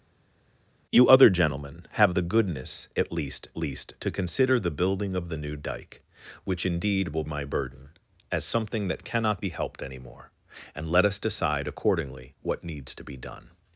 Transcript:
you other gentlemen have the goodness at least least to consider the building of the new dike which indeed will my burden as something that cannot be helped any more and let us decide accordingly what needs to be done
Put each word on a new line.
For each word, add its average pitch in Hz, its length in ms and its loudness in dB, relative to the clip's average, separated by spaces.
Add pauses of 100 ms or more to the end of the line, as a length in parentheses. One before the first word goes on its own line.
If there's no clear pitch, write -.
(920)
you 123 160 8
other 131 220 10
gentlemen 73 640 0
have 98 220 4
the 92 80 2
goodness 87 720 -2
at - 160 -2
least 73 440 -4
least 71 440 -6
to 98 100 -2
consider 127 480 2
the 90 100 0
building 92 460 -2
of 85 140 -4
the 82 80 -4
new 76 180 -6
dike 71 480 -10 (400)
which 92 200 -2
indeed 95 460 2
will 78 160 -2
my 73 180 -4
burden 67 440 -4 (420)
as 85 140 0
something 110 420 -2
that 85 160 -4
cannot 113 380 -2
be 95 100 -4
helped 76 320 -6
any 67 160 -8
more 60 340 -16 (440)
and 78 160 -4
let 90 160 6
us 98 120 0
decide 76 480 0
accordingly 69 760 -2
what 82 200 -2
needs 76 320 -6
to - 80 -14
be 69 140 -10
done 60 320 -12 (260)